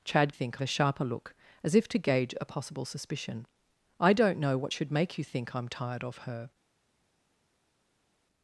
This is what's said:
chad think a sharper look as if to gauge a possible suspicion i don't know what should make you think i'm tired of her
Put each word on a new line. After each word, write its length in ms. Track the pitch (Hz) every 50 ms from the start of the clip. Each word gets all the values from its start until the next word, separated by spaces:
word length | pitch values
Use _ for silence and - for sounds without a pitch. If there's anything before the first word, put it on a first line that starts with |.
| _
chad 300 | - - 156 147 143
think 320 | - - 135 120 - -
a 60 | 139
sharper 380 | 123 - - 147 139 135 - 147
look 300 | 120 120 117 _ - - _ - - - _ -
as 100 | 160 160
if 140 | 226 220 -
to 100 | - 208
gauge 340 | - 156 131 127 127 123 - -
a 40 | 143
possible 400 | - - 151 131 - 151 139 131
suspicion 600 | - - 143 - _ 151 139 - - 123 113 123 _ _ _ _ _ _ _ _ _ _ _
i 140 | 160 180
don't 260 | 208 220 226 196 170 135
know 180 | 147 139 131
what 160 | 131 139 -
should 220 | - - 160 135
make 260 | 147 147 175 175 -
you 60 | - 143
think 320 | - - 135 120 - -
i'm 140 | 127 120 120
tired 340 | - - 127 123 123 120 127
of 240 | 123 - - -
her 220 | 127 120 117 117 127 _ _ _ _ _ _ _ _ _ _ _ _ _ _ _ _ _ _ _ _ _ _ _ _ _ _ _ _ _ _ _ _ _ _ _ _ _ _